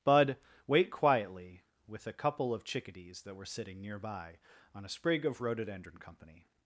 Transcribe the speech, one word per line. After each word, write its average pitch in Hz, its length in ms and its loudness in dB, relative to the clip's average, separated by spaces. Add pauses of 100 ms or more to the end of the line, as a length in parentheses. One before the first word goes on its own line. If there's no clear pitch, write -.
Bud 139 340 8 (300)
wait 165 220 4
quietly, 92 720 0 (260)
with 107 200 -12
a 110 60 -8
couple - 400 0
of 110 100 -4
chickadees 90 600 -10
that 98 120 -12
were 95 100 -14
sitting 95 360 -10
nearby 101 560 -10 (360)
on 98 120 -14
a 95 40 -14
sprig 165 360 0
of 131 160 -2
rhododendron 110 560 -4
company. 82 480 -20 (200)